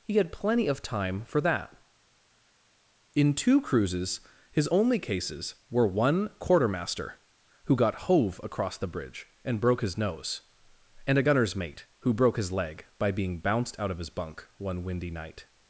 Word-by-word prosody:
He 215 0 -1
had 195 -6 +4
plenty 225 +2 +1
of 140 -1 0
time 100 -2 -3
for 150 +5 0
that. - - 0 1.4
In 145 0 +5
two 255 - +5
cruises 95 - 0 0.3
his 150 - +2
only 220 +7 +4
cases 95 - -4
were 120 -1 +4
one 135 - +2
quartermaster, 110 - +1 0.5
who - - +5
got - - +3
hove - - +2
across - - -4
the - - -3
bridge - - -10 0.2
and 115 -5 -2
broke 125 +1 +4
his 100 -7 -3
nose, 105 -7 -3 0.7
and 135 0 +5
a - - +5
gunner's 130 -9 +4
mate 85 -6 -7
who 125 - +2
broke 120 +1 +4
his 100 -6 -2
leg 90 -5 -4
by 105 - +2
being 95 -4 -3
bounced 110 +8 0
out 100 -2 -1
of 90 - -5
his 85 -2 -8
bunk 80 -4 -9
one 95 -3 -5
windy 90 -1 -6
night. 80 -1 -11
110 Hz, 170 wpm, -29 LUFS, 90-140 Hz, 1.4 s, In